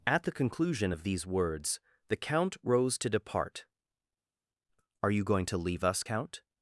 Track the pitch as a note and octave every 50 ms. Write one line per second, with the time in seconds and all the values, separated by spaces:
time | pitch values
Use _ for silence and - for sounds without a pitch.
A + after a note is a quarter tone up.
0 | _ B2 C#3 E3+ - F3 - - C#3 A#2 - - D#3+ F3 D#3+ G#2 G#2 F#2 F2 D#2
1 | E2 G2+ F#2+ F2 E2+ F#2 F#2 F#2+ F2+ E2 D#2+ D2+ D2 - - - _ _ _ _
2 | _ _ G#2+ - - - D3+ D#3+ F3+ F#3+ - - - B2 B2 B2 B2+ C3 B2 -
3 | - A#2+ G#2 G#2 _ - - F#2+ D2 - _ - - _ _ _ _ _ _ _
4 | _ _ _ _ _ _ _ _ _ _ _ _ _ _ _ _ _ _ _ _
5 | - G2+ G#2 G#2 G2 G2+ G#2 F#2+ F2+ - G2+ F2 E2+ F2+ F2 E2 F#2 F2+ F#2+ -
6 | - - A2 A2 D3 E3 - - _ _ _ _